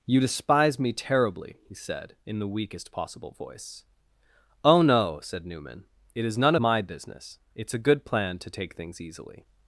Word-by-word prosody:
"You 130 +2 +4
despise 145 +3 +3
me 125 -3 -1
terribly," 120 -3 -1
he - - -19
said, - - -10
in 105 0 -7
the 105 - -5
weakest 100 -3 -8
possible - - -10
voice. - - -14 0.8
"Oh 160 +4 +8
no," 115 - +4
said 90 -2 -10
Newman, 75 -8 -14 0.3
"it 115 -1 -3
is 115 +1 -3
none 150 +5 +5
my 115 -1 +2
business. 95 - -15 0.2
It's 110 +3 -8
a 115 - -7
good 145 -1 +4
plan 95 -6 -3
to - - -13
take - - -9
things 85 +1 -13
easily." 80 -1 -16
115 Hz, 175 wpm, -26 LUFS, 90-130 Hz, 0.8 s, Oh